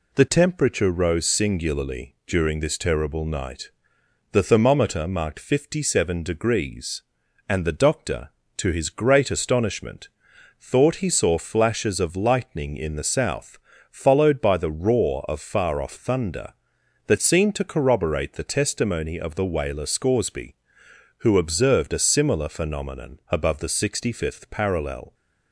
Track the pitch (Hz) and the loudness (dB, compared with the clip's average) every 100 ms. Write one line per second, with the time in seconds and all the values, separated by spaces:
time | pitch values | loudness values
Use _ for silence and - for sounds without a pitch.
0 | _ - 135 165 180 175 131 - 98 87 | _ 2 4 6 2 2 -2 2 0 2
1 | 87 85 - - 104 92 80 71 67 64 | 0 0 0 0 0 0 -2 -4 -6 -8
2 | 64 _ - 87 78 78 78 - 90 78 | -12 _ -4 0 0 -2 -4 -4 -2 0
3 | 76 80 80 76 65 65 - _ _ _ | -2 -4 -4 -6 -8 -12 -18 _ _ _
4 | _ _ _ 104 - 113 117 147 107 - | _ _ _ 0 4 6 6 4 2 -2
5 | 80 92 80 - - 143 - 151 143 101 | -4 -4 -4 -8 -4 -4 -2 -6 0 0
6 | 87 87 78 80 113 113 69 57 - - | 0 -2 -4 -2 0 0 -2 -8 -12 -12
7 | _ _ _ _ - 98 85 78 143 156 | _ _ _ _ -4 -2 -2 2 2 2
8 | - 62 60 _ _ - 98 82 76 - | -6 -8 -10 _ _ -6 -4 -2 -6 -2
9 | 113 139 131 - - 123 110 - - - | 4 4 2 -4 -2 0 0 -6 -12 -16
10 | - _ _ _ - _ - 127 151 - | -20 _ _ _ -20 _ 0 4 4 2
11 | 185 - 92 82 - 110 113 107 113 92 | -2 0 2 0 0 2 2 0 -4 -2
12 | 85 92 107 127 - 82 71 73 78 76 | -4 -2 0 0 -2 -10 -8 -6 -6 -6
13 | - - 113 58 - - _ - _ - | -4 -2 -2 -4 -10 -20 _ -20 _ 0
14 | 139 139 151 139 107 92 82 78 98 120 | 4 6 4 4 2 2 0 0 2 2
15 | 82 67 - 76 - 104 87 71 67 - | 2 -2 -6 -8 -4 -2 -2 -2 -6 -8
16 | - 131 107 71 52 _ _ _ _ _ | -6 -4 -4 -6 -12 _ _ _ _ _
17 | - 107 - 175 208 196 190 160 131 117 | 0 2 4 4 2 0 -4 0 2 2
18 | 85 73 73 - 78 - 143 - 110 82 | 2 -2 -4 -8 -4 -2 -2 -2 -2 -2
19 | 80 82 82 78 95 80 71 73 73 - | -4 -6 -6 -4 -2 -2 -4 -6 -6 -2
20 | 131 127 95 65 58 _ _ _ - - | 2 2 0 -6 -12 _ _ _ -20 -20
21 | _ _ 120 95 80 82 135 110 73 76 | _ _ 4 4 2 0 4 2 2 -2
22 | - - 147 90 73 - 80 73 69 65 | 0 2 2 0 -4 -6 -6 -4 -8 -10
23 | 62 69 _ 85 80 76 80 - 107 - | -14 -18 _ 0 0 -2 -4 -2 -4 -4
24 | 120 - 71 - - - 104 87 71 62 | -6 -4 -6 -6 -14 -4 -2 -2 -4 -8
25 | - _ _ _ _ | -12 _ _ _ _